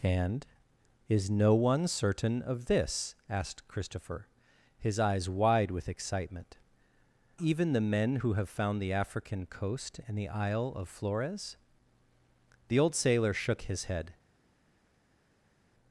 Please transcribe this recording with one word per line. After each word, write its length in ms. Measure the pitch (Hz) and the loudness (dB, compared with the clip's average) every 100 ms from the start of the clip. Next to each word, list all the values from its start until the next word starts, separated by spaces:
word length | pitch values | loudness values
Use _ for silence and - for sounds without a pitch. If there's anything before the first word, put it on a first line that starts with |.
"And 440 | 92 92 90 123 - _ _ _ _ _ - | 4 4 2 -2 -8 _ _ _ _ _ 0
is 200 | 110 98 | 0 2
no 240 | 104 107 | 4 6
one 340 | 110 123 139 175 | 6 4 2 0
certain 540 | - 104 - 113 120 | 0 0 0 -2 -2
of 240 | 123 123 | -4 -6
this?" 480 | 123 202 78 - - - - | 0 0 0 -4 -8 -12 -6
asked 380 | 98 - - - | -4 -4 -10 -10
Christopher, 600 | - 95 92 - 90 - _ _ _ _ _ | -8 -8 -10 -10 -12 -12 _ _ _ _ _
his 200 | 113 101 | -4 0
eyes 300 | 107 98 90 | 2 2 -2
wide 400 | 92 110 113 98 | 2 4 4 2
with 180 | 90 - | -2 -6
excitement. 720 | 85 - 98 82 87 - - _ _ _ _ _ _ _ - | -8 -6 -6 -6 -12 -16 -20 _ _ _ _ _ _ _ -4
"Even 320 | 160 156 170 | 0 2 2
the 100 | 123 | 2
men 360 | 107 104 113 | 2 2 2
who 180 | 135 117 | 2 0
have 160 | 101 98 | 0 -2
found 320 | - 104 104 | -2 -2 0
the 120 | 95 | 0
African 520 | 98 98 113 - 98 | -2 -2 -6 -6 -8
coast 540 | 90 - 98 123 - - - | -6 -6 -4 -4 -8 -14 -8
and 100 | 104 | -6
the 120 | 101 | -4
isle 400 | 107 101 107 127 | -4 -2 -2 -4
of 120 | - 90 | -6 -10
Flores?" 680 | - 104 107 139 202 - - _ _ _ _ _ _ _ _ _ _ _ | -6 -2 -2 -4 -6 -12 -16 _ _ _ _ _ _ _ _ _ _ _
The 100 | 123 | 2
old 160 | 160 | 4
sailor 380 | - 135 120 110 | 2 2 4 4
shook 300 | 95 - 107 | 0 -2 -2
his 220 | - 92 | -2 -6
head. 280 | - 87 82 - _ _ _ _ _ _ _ _ _ _ _ _ _ _ _ _ _ | -4 -4 -6 -14 _ _ _ _ _ _ _ _ _ _ _ _ _ _ _ _ _